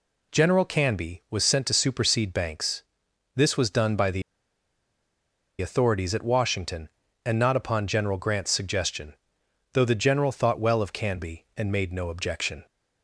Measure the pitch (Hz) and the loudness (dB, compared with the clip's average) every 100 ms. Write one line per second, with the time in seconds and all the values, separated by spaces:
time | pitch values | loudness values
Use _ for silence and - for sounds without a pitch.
0 | _ _ _ - 165 185 180 160 139 98 | _ _ _ 2 4 4 2 2 2 0
1 | 85 87 _ 107 - 139 127 - 139 127 | -4 -8 _ -2 2 0 0 0 0 0
2 | 110 - 104 95 82 80 - - _ _ | 0 2 0 -2 -4 -4 -6 -6 _ _
3 | _ _ _ - 147 - 120 123 110 104 | _ _ _ 0 2 2 0 2 0 2
4 | 98 95 - _ _ _ _ _ _ _ | 0 0 -6 _ _ _ _ _ _ _
5 | _ _ _ _ _ - 90 - 120 101 | _ _ _ _ _ -8 -2 2 2 2
6 | 92 107 117 127 117 - 87 85 76 _ | 0 -2 0 0 2 -2 -6 -10 -12 _
7 | _ _ 120 113 123 131 - 113 101 110 | _ _ -4 2 2 0 0 -2 0 0
8 | 104 95 107 104 87 - 98 98 85 - | 0 -2 0 -2 -2 -4 -2 -2 -2 -6
9 | 76 - _ _ _ _ _ 131 120 110 | -14 -18 _ _ _ _ _ 0 2 2
10 | 139 139 143 - 117 113 113 117 101 - | 2 2 0 0 0 2 0 0 -2 -4
11 | 107 90 82 82 _ - 104 101 92 90 | -4 -4 -8 -10 _ -6 -2 -2 -2 -4
12 | 87 82 92 82 - 76 - _ _ _ | -6 -4 -6 -4 -6 -8 -16 _ _ _